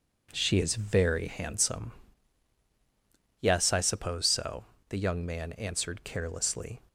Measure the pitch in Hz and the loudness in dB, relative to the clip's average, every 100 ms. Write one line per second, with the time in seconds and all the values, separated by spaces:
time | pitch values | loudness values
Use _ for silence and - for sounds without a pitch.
0 | _ _ _ - - 98 82 - 101 98 | _ _ _ -4 2 4 4 -2 2 4
1 | 87 82 87 - 73 - - - 113 - | 6 2 -2 -6 -6 0 0 0 -8 -12
2 | - _ _ _ _ _ _ _ _ _ | -20 _ _ _ _ _ _ _ _ _
3 | _ _ _ _ 104 87 - 92 - - | _ _ _ _ 2 4 4 4 2 -2
4 | - 85 - - - - - _ _ 101 | -4 0 2 2 -2 -10 -14 _ _ -2
5 | 95 87 87 82 82 - 101 87 - 87 | 0 0 -2 -4 -6 -6 -4 -4 -4 -8
6 | - - 82 - - - - 123 - | -6 -6 -4 -2 -2 -2 -8 -12 -14